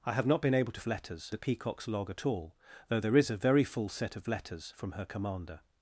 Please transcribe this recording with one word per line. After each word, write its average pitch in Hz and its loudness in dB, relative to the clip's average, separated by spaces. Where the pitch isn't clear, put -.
I 117 -2
have 113 0
not 147 4
been 131 4
able 123 4
to - -10
letters 98 -6
the - -4
Peacock's - -2
log 101 -2
at - -10
all, 87 -2
though 113 2
there 110 2
is 143 8
a 107 -2
very 131 6
full 107 -2
set - -6
of 101 -8
letters 95 -6
from 95 -8
her 98 -6
commander. 92 -8